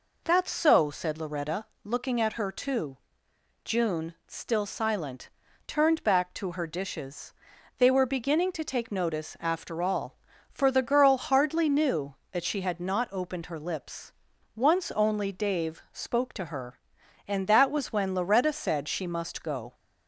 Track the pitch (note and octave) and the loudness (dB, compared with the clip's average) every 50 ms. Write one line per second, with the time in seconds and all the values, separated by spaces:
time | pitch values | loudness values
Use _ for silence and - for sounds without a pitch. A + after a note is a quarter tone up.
0 | _ _ _ _ _ - E4+ F#4 F#4 - - - - D#4+ A#3+ F#3 D#3 D3 D3 - | _ _ _ _ _ 2 2 2 2 -2 -8 2 6 6 6 6 6 2 -4 -4
1 | - E3 D3+ D#3 D#3+ D3 D3+ C#3+ C#3+ C#3+ C#3 B2+ - _ _ _ _ G3+ A3+ A#3+ | -4 -4 -4 -4 -6 -4 -4 -4 -2 -2 -4 -4 -6 _ _ _ _ -4 -4 -2
2 | - C4 B3 A#3+ A3+ A3 - - G#3 F#3+ - - - C#4 C4+ A#3 E3 C3+ C3+ _ | -2 -2 0 0 0 0 0 -2 -4 -4 -4 -6 -4 -2 -2 -2 -2 -4 -8 _
3 | _ _ _ _ _ _ _ _ _ _ _ _ _ - - A#3 A#3 A3 F3+ D#3+ | _ _ _ _ _ _ _ _ _ _ _ _ _ -2 0 0 2 2 0 -2
4 | D#3+ E3 E3+ _ _ _ - - - - A#3+ G#3+ G#3 G3+ - - A3+ A3 A3 G3 | -4 -6 -10 _ _ _ -16 -14 -4 -2 -2 -2 -2 -4 -4 -2 -2 0 0 -2
5 | D#3+ C#3 B2+ B2+ - - _ _ _ _ _ _ _ - - D4 D4+ D#4+ E4 D#4 | -4 -6 -8 -10 -14 -20 _ _ _ _ _ _ _ -6 0 2 4 4 4 2
6 | _ G#3+ F#3+ F3+ F3+ _ _ - G#3+ F3+ E3+ F#3 E3+ D#3+ - F3 G3 - - E3+ | _ 2 2 2 2 _ _ -6 -6 -4 -2 -4 -4 -4 -4 -6 -4 -4 -6 -8
7 | C#3 C3+ C#3+ - - - _ _ _ - - - _ - _ _ B3 B3+ B3+ C4+ | -8 -10 -10 -14 -18 -18 _ _ _ -20 -20 -20 _ -20 _ _ 4 6 6 4
8 | C4 A3+ C4+ C4 A3+ C4+ D4 D#4+ F4+ F#4 F4 - D#4 - - B3 A#3 - G#3 F#3+ | 2 2 0 -2 0 2 2 2 2 0 -2 -4 -8 -4 -4 -4 -4 -2 -2 -2
9 | F3+ E3 D#3+ D#3 D3+ - - - - E3 E3 D#3+ - - E3 E3 F3 F#3 F#3+ D#3 | 0 0 0 -2 -6 -8 -12 -4 -2 -2 -2 -2 -6 -8 -4 -2 0 0 0 -2
10 | B2+ C3 _ _ _ _ _ - _ _ _ - C#4 C4+ A#3 C4 B3 - C#4 C#4+ | -2 -6 _ _ _ _ _ -20 _ _ _ 2 2 4 4 2 0 4 4 6
11 | C#4+ C#4 C4+ B3+ - - C4+ C4+ D4 C#4+ - E4 E4 D4+ C#4+ C#4+ D#4 C#4+ G3 D#3 | 6 6 6 2 0 2 2 4 4 2 0 0 2 2 2 2 2 2 2 0
12 | C#3 C#3+ - _ _ _ - - - - - G3+ F3+ F#3+ F3 E3 F3 F#3 F#3+ G#3+ | -2 -4 -10 _ _ _ -6 -6 -4 -4 -4 -2 -2 -2 -4 -2 -4 -2 0 -2
13 | B3 - G3 F#3 F#3 - F#3 F3 D#3+ - F3 D#3 D3 F3 E3 C#3 _ - - - | -2 -2 -4 -6 -6 -4 -6 -8 -6 -8 -8 -6 -4 -4 -4 -4 _ -12 -16 -16
14 | - - _ _ _ _ _ _ _ _ _ G#3+ A#3+ D4 E4+ F#4 - - - - | -16 -20 _ _ _ _ _ _ _ _ _ 2 4 4 4 2 0 -4 0 0
15 | G#3+ A3 G#3+ G#3 G3+ G3 F#3+ - G#3 G3+ G3 F3 E3 D#3+ E3 - - _ _ - | 2 2 2 -2 -4 -4 -4 -2 -2 0 0 0 -2 -2 -4 -8 -20 _ _ -14
16 | - - - A#3+ B3+ B3+ - - F3 D3 D#3+ C3+ B2 B2 - _ _ _ _ _ | -8 -2 -2 -2 -2 -2 -6 -8 -8 -6 -6 -6 -8 -8 -12 _ _ _ _ _
17 | _ _ _ _ _ - G#3 F#3+ F#3+ F#3+ G#3 A#3 C4+ C#4 C#4 D4+ B3+ - - G#3 | _ _ _ _ _ -4 -2 -2 2 4 6 6 6 4 2 -4 -4 -2 -2 0
18 | G3 F#3+ F#3 F#3 F3+ F3+ G#3 A#3 A#3+ D#4 C#4+ - - F#3 D#3 D3 C#3+ - - - | 0 0 0 -2 2 4 4 4 4 2 -4 -2 -2 -2 -2 -2 -2 -4 -6 -6
19 | F#3 F3 E3+ E3+ E3 - - - - D#3+ C#3+ B2+ A2 B2 _ _ _ _ _ _ | -4 -4 -4 -4 -4 -6 -10 -8 -6 -4 -4 -4 -6 -8 _ _ _ _ _ _
20 | _ | _